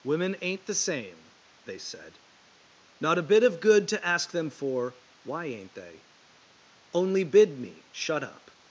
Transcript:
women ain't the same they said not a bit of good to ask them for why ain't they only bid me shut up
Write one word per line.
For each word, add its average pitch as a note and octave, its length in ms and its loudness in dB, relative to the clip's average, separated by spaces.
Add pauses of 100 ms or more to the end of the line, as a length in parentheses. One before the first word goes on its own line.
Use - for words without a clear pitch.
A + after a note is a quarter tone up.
women F3 380 -2
ain't F#3 240 -8
the G#3+ 80 -8
same A2 600 -8 (320)
they F#2+ 120 -12
said D#2+ 400 -16 (840)
not E3 200 2
a E3+ 40 -4
bit G3+ 200 4
of B3 160 2
good G#3 300 6
to G#3 140 -4
ask F3 280 -2
them E3 180 -2
for B2+ 480 -6 (240)
why D#3+ 240 -10
ain't G#2 300 -12
they E2+ 300 -18 (880)
only F#3+ 320 0
bid F3 360 4
me G#2+ 320 -14
shut - 320 0
up - 260 -18 (200)